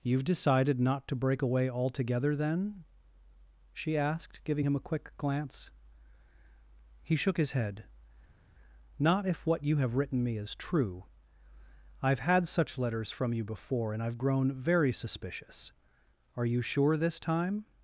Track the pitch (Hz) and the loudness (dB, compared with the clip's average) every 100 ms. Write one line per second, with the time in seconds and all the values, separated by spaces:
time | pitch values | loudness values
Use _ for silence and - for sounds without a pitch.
0 | 123 131 135 180 147 131 135 127 127 135 | 2 0 2 2 4 4 4 2 2 0
1 | - 131 131 131 127 127 131 123 127 127 | -4 -2 0 0 0 2 0 0 -2 -2
2 | 120 123 143 147 151 170 208 196 - - | -2 0 0 0 -2 -2 -4 -8 -18 -20
3 | - - - - - _ - - - 151 | -20 -20 -20 -20 -20 _ -18 -8 -2 0
4 | 147 160 - - - 147 143 143 - 156 | 0 -2 -8 -10 -4 0 2 0 -2 -6
5 | - - 143 143 147 - - - - - | -6 -4 -2 -2 -4 -10 -12 -16 -20 -20
6 | - - - - - - - - - - | -20 -20 -20 -20 -20 -20 -20 -20 -20 -20
7 | - 160 - 175 147 131 107 101 - - | -2 0 2 0 0 0 -2 -6 -16 -20
8 | - - - - - - - - - - | -20 -20 -20 -20 -20 -20 -20 -20 -20 0
9 | 147 190 190 170 - 160 147 151 127 120 | 2 4 0 -2 0 0 2 2 2 0
10 | 143 127 123 110 104 - - 175 107 90 | 0 0 0 -2 -6 -10 -2 0 0 -4
11 | - - _ - - - - - - - | -14 -20 _ -20 -20 -20 -20 -20 -20 -2
12 | 135 131 131 180 175 - 151 - 123 113 | 0 2 4 2 4 0 0 0 -2 -2
13 | 110 - 123 117 107 110 - 123 110 110 | -6 -2 0 0 -2 -8 -4 -2 -2 -2
14 | 117 117 131 135 135 131 127 175 143 - | -4 0 2 4 2 0 2 4 4 0
15 | 113 - 92 - - - - _ _ _ | -6 -8 -8 -10 -12 -10 -10 _ _ _
16 | _ _ _ - 120 120 120 - 143 156 | _ _ _ -4 0 2 2 2 4 4
17 | 170 - - 165 175 208 214 _ | 0 -2 -2 0 0 -4 -8 _